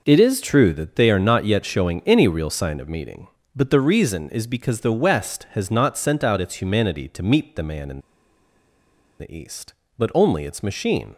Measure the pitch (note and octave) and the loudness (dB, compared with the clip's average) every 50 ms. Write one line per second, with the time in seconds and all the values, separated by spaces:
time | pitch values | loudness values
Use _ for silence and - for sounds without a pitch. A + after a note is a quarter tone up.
0 | _ - D3 D#3 A3 B3+ C4 C4 - - - D3 B2 F2+ D#2 D2 D#2+ D#2+ _ - | _ 6 6 6 6 4 4 -2 -4 2 4 6 6 6 4 0 -8 -6 _ 2
1 | A#2+ A2+ G#2 F#2+ F#2+ A2 A#2+ A2+ E2 G#2 G#2 G2 - - - G#2+ F#2 F2 E2+ F2 | 4 4 4 4 4 2 2 2 2 0 0 0 -2 -4 -2 0 0 0 -2 -2
2 | - - A3+ A#3+ D#3 G2 D#2+ D#2+ D#2 D2+ - - F#2+ D#2+ D2+ C#2 C2 D2+ E2 E2 | 2 2 4 6 6 4 2 0 -4 -4 -4 -4 -4 -4 -4 -6 -8 -8 -8 -8
3 | C#2 A#1 - - F2+ _ _ _ _ _ _ C3 C#3 C3+ - C#3 C3+ D3+ G3+ A#3 | -8 -10 -14 -18 -20 _ _ _ _ _ _ -4 0 2 2 2 4 4 2 2
4 | G3+ A#2 F#2+ E2+ D2+ C#2+ - A#2 A2+ A#2+ A#2+ A#2+ - C3+ A#2 G#2 - A#2+ A2+ A2+ | 2 0 0 -4 -6 -6 -6 -6 -6 -4 -8 -6 -4 -4 -4 -2 -2 -2 0 2
5 | D3 F#3+ F3 A2+ G2 - - - - _ - A2 F#2+ G2 A2 A#2 C3 C#3 - - | 0 0 0 0 -2 -6 -12 -14 -16 _ -6 -6 -4 -2 0 0 0 0 -2 -2
6 | - D3 D3 D3 - A#2+ G#2 F#2 F2+ - - - F#2+ F#2 G2+ A2+ A2+ G2 D#2 D2 | -2 -2 -2 0 0 -2 0 -2 -2 -6 -6 -8 -4 -2 0 0 0 0 -2 -4
7 | C2+ - _ - F2 G2+ C3+ D#3 - - _ - D#2+ D#2 D#2 D2+ C#2+ C#2 C2+ C2+ | -10 -12 _ -6 0 2 2 2 0 -4 _ -10 -8 -8 -8 -10 -10 -10 -12 -14
8 | - _ _ _ _ _ _ _ _ _ _ _ _ _ _ _ _ _ _ _ | -16 _ _ _ _ _ _ _ _ _ _ _ _ _ _ _ _ _ _ _
9 | _ _ _ _ - - - E2 C#2 - - - - - _ _ _ _ _ - | _ _ _ _ -18 -16 -14 -16 -16 -16 -16 -18 -18 -20 _ _ _ _ _ -4
10 | A#2 A2 - D#3+ G#3 F#3 G#2 D2+ D2 C#2+ - - - G2+ - - - A#3 G3 F2+ | -4 0 2 2 4 4 2 -2 -4 -8 -8 -6 -6 -6 -6 -4 -4 -2 -2 -2
11 | G#1 G#1 - | -4 -8 -16